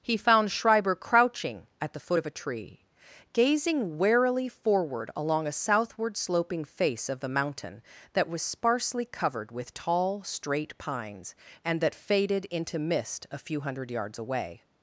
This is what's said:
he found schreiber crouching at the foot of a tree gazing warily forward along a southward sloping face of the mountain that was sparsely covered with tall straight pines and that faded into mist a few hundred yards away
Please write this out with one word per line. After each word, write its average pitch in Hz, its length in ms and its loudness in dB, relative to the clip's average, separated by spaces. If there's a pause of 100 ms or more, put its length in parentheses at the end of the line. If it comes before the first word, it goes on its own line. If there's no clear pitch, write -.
he 233 160 0
found 220 340 6
schreiber 208 440 4
crouching 233 720 2 (120)
at 156 140 -6
the 147 60 -8
foot 175 200 0
of 156 80 2
a 151 60 -4
tree 113 540 -8 (480)
gazing 269 680 2
warily 247 480 2
forward 160 720 -2
along 156 300 0
a 147 60 -2
southward 220 640 0
sloping 170 460 -2
face 147 460 -2
of 131 120 -6
the 135 80 -6
mountain 131 540 -4 (300)
that 180 160 2
was 165 120 -6
sparsely 240 640 0
covered 127 460 -4
with 120 240 -8
tall 185 480 -2
straight 151 560 -4
pines 107 560 -8 (300)
and 165 160 0
that 156 140 2
faded 196 520 0
into 165 320 -4
mist 151 520 -2
a - 80 -8
few 151 220 -6
hundred 131 300 -6
yards 110 280 -4
away 113 440 -6 (200)